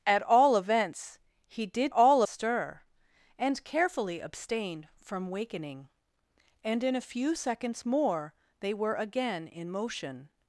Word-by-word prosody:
At 205 0 +5
all 255 +2 +8
events 215 +2 0 0.3
he 225 -1 -6
did 245 +9 -2
all 250 +2 +8
stir, 230 +2 -3 0.6
and 265 +1 -1
carefully 270 - -1
abstained 175 -10 -6
from 185 -2 -8
wakening, 160 -10 -8 0.7
and 225 +3 -1
in 260 0 +1
a 250 - -2
few 265 +6 -2
seconds 245 -7 -4
more 210 - 0 0.3
they 200 +1 -2
were 215 +1 -1
again 215 -6 -3
in 170 +2 -11
motion. 180 - -7
220 Hz, 130 wpm, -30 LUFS, 185-250 Hz, 0.7 s, all